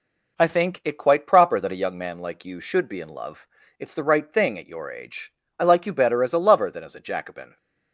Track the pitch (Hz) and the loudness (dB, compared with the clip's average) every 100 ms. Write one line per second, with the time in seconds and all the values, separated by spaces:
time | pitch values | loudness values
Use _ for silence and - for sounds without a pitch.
0 | _ _ _ _ 165 175 180 180 151 - | _ _ _ _ 2 2 -2 -4 -10 0
1 | - 147 - 185 175 107 92 92 92 90 | 2 2 6 6 6 2 -4 -4 -6 -4
2 | 90 87 87 85 90 90 - 190 131 95 | -8 -8 -10 -12 -14 -12 -2 -2 -2 -10
3 | 78 69 62 78 _ _ _ _ - - | -12 -12 -12 -14 _ _ _ _ -12 -4
4 | 143 151 147 220 175 95 76 82 71 60 | 0 0 2 -2 0 -4 -12 -12 -10 -12
5 | 62 - - _ _ - 175 175 208 143 | -14 -14 -16 _ _ -2 4 4 2 0
6 | 123 120 127 170 196 180 95 82 80 78 | 2 2 0 0 4 4 2 -6 -14 -16
7 | - 87 - 73 62 _ _ _ _ | -8 -8 -8 -18 -20 _ _ _ _